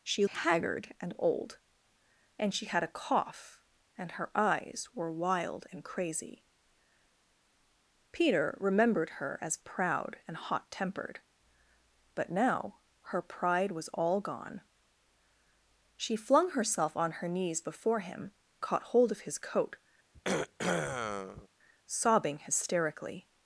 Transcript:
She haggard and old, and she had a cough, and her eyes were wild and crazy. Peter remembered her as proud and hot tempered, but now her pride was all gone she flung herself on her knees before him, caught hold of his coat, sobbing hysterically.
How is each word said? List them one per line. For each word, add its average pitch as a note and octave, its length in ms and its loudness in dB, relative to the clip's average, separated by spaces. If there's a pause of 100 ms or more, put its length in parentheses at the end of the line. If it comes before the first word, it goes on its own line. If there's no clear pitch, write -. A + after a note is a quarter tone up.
She - 240 2
haggard - 720 0
and F3 180 -6
old, - 400 0 (800)
and G#3 140 0
she - 140 -4
had F3 160 2
a D#3+ 100 -8
cough, - 720 -2 (320)
and F3 160 -10
her - 220 -6
eyes - 580 0
were E3 180 -4
wild E3+ 600 -2
and F3 120 -12
crazy. - 640 -6 (1700)
Peter G3+ 500 4
remembered G3 500 4
her - 300 -6
as - 180 -4
proud - 580 -2 (100)
and E3 100 -8
hot - 340 -4
tempered, - 500 -4 (920)
but - 160 -2
now G3 500 0 (260)
her F3 160 -2
pride F3+ 480 0
was D#3+ 180 -8
all F3 320 2
gone - 400 -8 (1300)
she - 220 -2
flung D#4+ 340 6
herself G3 460 0
on E3 240 0
her F3 80 -2
knees F3 320 0
before A3 400 0
him, F3+ 320 -10 (280)
caught - 220 0
hold A#3 280 6
of - 100 -6
his - 160 -8
coat, - 380 -2 (2000)
sobbing G3 520 2
hysterically. - 880 -2 (200)